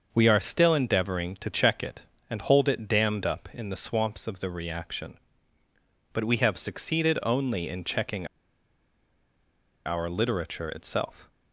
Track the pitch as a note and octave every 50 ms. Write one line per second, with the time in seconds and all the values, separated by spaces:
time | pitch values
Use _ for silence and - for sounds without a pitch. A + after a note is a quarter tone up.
0 | _ _ _ A#2 A2+ A2+ G#2+ G2+ - - - - E3+ E3+ E3 D3 C3 A2 G2+ F#2
1 | F#2 G2+ F#2 F2 E2+ F2 F#2+ - - G#2 - - - A#2 - - - - - -
2 | - _ _ _ _ _ A#2+ G#2+ - - C#3 C#3+ C3 C#3 C3 - A2 G2 A2 G#2+
3 | A2 G#2+ G#2+ G2+ F#2 E2+ D#2 D#2 _ - - - A2 G2+ F#2+ - - - - A2+
4 | A2 G#2+ G#2 - - A#2 G2 - - F#2 F2 F2 E2 E2+ D#2+ E2+ E2+ _ - -
5 | - D#2+ - _ _ _ _ _ _ _ _ _ _ _ _ _ _ _ _ _
6 | _ _ _ A#2 A2 A2 B2 A2 B2+ A2 F#2+ - - G#2 - - - - E3 E3
7 | D#3+ D#3+ D#3 - - A2+ A#2+ C#3 C#3 C3 A2+ F2+ F2 C2+ F2+ F#2 E2+ - - A2
8 | G#2+ - - F#2+ F2+ - _ _ _ _ _ _ _ _ _ _ _ _ _ _
9 | _ _ _ _ _ _ _ _ _ _ _ _ _ _ _ _ _ - E2+ E2+
10 | E2+ F2 F2 F#2+ A2+ B2 A2 F2+ E2 - - - E2 D#2 D2 - - - - A2+
11 | - - - - - _ _ _ _ _